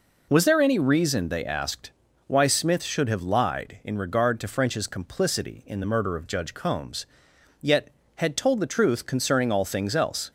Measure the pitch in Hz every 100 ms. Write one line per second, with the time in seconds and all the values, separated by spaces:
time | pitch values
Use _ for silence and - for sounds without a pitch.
0 | _ _ _ 151 233 320 277 247 131 151
1 | 165 135 85 85 - 73 71 - - _
2 | _ _ - 135 139 - 160 175 - -
3 | 127 107 90 107 107 67 - 95 - 104
4 | 92 113 120 113 107 - 127 110 - 98
5 | 90 - 180 - - 53 - 104 95 113
6 | 98 82 82 95 82 - 175 98 65 -
7 | - _ _ _ _ _ 143 143 - _
8 | _ - 165 143 262 247 170 - 196 120
9 | - 127 - 135 123 101 95 98 101 147
10 | 127 - -